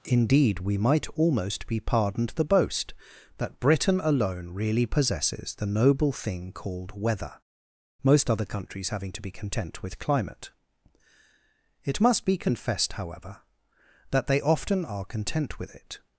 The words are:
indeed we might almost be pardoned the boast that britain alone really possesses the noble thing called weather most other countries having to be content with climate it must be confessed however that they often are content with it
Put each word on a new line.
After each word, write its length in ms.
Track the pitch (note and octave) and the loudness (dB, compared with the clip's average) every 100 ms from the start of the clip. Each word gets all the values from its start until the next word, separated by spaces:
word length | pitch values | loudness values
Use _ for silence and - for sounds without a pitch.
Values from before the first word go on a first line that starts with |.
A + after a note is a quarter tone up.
indeed 540 | - A#2+ A2+ C#3 B2+ F2+ | 2 2 6 6 4 2
we 180 | F#2+ G2+ | -2 2
might 320 | A2 D#3 - | 2 2 0
almost 580 | - E3 B2 F#2+ - - | 0 2 2 -2 -6 -4
be 120 | A2+ | -2
pardoned 500 | - A#2 G2+ G2 A#2 | 2 2 2 0 -2
the 160 | - | -2
boast 480 | D3+ G3 - - - - - - - - | 2 4 2 -2 -8 -12 -20 -20 -20 -8
that 220 | - - | -8 0
britain 400 | C3+ D#3+ - F#3 | 2 4 2 2
alone 520 | D#3+ C#3 G2 F2+ F2 | 2 2 0 -2 -8
really 320 | F2+ A2 A2 | -4 0 2
possesses 720 | A#2+ - C3+ E2+ - - - | 2 2 2 0 -2 -4 -10
the 120 | - G2+ | -6 -2
noble 440 | G#2 C3 C#3 D3 | 4 4 4 0
thing 400 | C3 - F2+ F2+ | -2 -6 -6 -10
called 400 | - G2 F2+ F2+ | -10 -8 -8 -8
weather 440 | G2+ A2 G#2+ D2+ - _ _ _ _ _ _ | -4 -2 -2 -6 -12 _ _ _ _ _ _
most 280 | C3 D3 - | 4 6 4
other 160 | G#2 G#2 | 0 0
countries 420 | G#2 F#2+ G2 F#2+ | -6 -8 -8 -6
having 240 | G2+ F#2+ | -6 -6
to 100 | - | -8
be 80 | F#2 | -10
content 520 | - G2+ - E2+ - | -8 -4 -4 -4 -8
with 160 | F#2+ - | -10 -6
climate 540 | - C#3+ F2+ - - _ _ _ _ _ _ _ _ _ _ _ _ _ | 0 0 0 -8 -18 _ _ _ _ _ _ _ _ _ _ _ _ _
it 160 | - - | -6 2
must 240 | A3+ A#3 | 4 4
be 140 | - F#3+ | 0 0
confessed 560 | - A#2+ - F#2 - | 0 -2 -2 -2 -4
however 480 | - F2 - F#2 G#2 _ _ _ _ _ _ - | -4 -8 -10 -14 -16 _ _ _ _ _ _ -2
that 160 | C3 C#3 | -2 2
they 140 | C#3 | 0
often 460 | C#3+ D#3+ - F#3+ E3+ | 2 0 2 -2 0
are 180 | G2+ | -6
content 540 | F#2+ A2 G#2 D#3+ D3 - | -6 -4 -2 -2 -2 -6
with 180 | F2 - | -10 -10
it 240 | _ - _ | _ -18 _